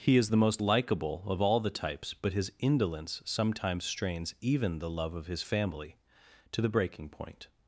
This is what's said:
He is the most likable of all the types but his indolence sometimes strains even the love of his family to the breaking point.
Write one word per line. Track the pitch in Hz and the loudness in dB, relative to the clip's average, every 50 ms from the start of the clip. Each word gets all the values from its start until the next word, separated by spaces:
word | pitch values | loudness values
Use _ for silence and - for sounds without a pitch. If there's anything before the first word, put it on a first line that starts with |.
| - | 6
He | - 131 | 6 6
is | 123 113 104 | 6 6 6
the | 110 110 | 6 6
most | 110 110 107 - | 6 6 4 2
likable | 107 101 107 120 123 - 107 82 78 76 73 85 92 | 4 4 4 4 4 0 -2 0 0 -4 -4 -4 -4
of | - 95 87 | -4 0 2
all | 101 101 110 120 | 4 4 4 2
the | 107 104 | 2 -2
types | - - - 76 76 - - - | -4 -4 -6 -6 -6 -6 -10 -14
but | - _ - 101 | -12 _ -4 -2
his | 87 101 92 - _ _ | -2 -2 -4 -4 _ _
indolence | - 135 147 135 107 85 80 78 80 - - - _ | 0 2 2 2 2 0 -2 -6 -8 -10 -12 -12 _
sometimes | - - - 110 110 107 - - 95 90 90 | -8 -2 0 0 0 0 0 -2 -2 -2 -2
strains | - - - - 104 92 85 85 85 - - _ | -4 -6 -6 -4 -2 -2 -2 -4 -6 -8 -10 _
even | - 123 143 139 120 92 82 78 | -2 0 0 0 0 -2 -2 -2
the | 82 82 | -6 -4
love | 82 82 80 80 | -4 -4 -4 -4
of | 85 85 76 | -4 -8 -6
his | 90 90 82 | -6 -6 -8
family | - - 113 107 104 95 78 76 76 76 - _ _ _ _ _ - - - - _ _ | -4 -2 0 0 0 -2 -4 -6 -12 -12 -14 _ _ _ _ _ -20 -20 -20 -20 _ _
to | - - | -4 -2
the | 110 113 | 0 2
breaking | 107 113 95 87 - - 78 76 | 2 2 0 0 -4 -10 -14 -14
point. | - - - 82 82 _ - - _ _ _ | -10 -12 -12 -12 -12 _ -20 -20 _ _ _